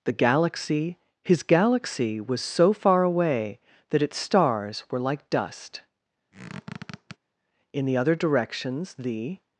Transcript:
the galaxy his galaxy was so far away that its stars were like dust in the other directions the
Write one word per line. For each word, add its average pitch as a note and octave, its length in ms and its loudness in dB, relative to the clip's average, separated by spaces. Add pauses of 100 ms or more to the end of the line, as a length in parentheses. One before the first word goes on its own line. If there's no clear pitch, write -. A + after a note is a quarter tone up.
the C3 100 0
galaxy D3+ 840 0 (260)
his E3+ 200 2
galaxy E3+ 760 2
was A#2+ 220 -4
so F3+ 320 2
far F#3 300 4
away D#3+ 560 0 (320)
that D3 100 2
its D3 160 -2
stars A2+ 720 2
were B2+ 100 -4
like C3+ 300 -4
dust - 520 -4 (1900)
in C#3 120 -4
the C3 120 0
other C#3 180 2
directions C#3+ 800 -2
the B2 460 -8 (180)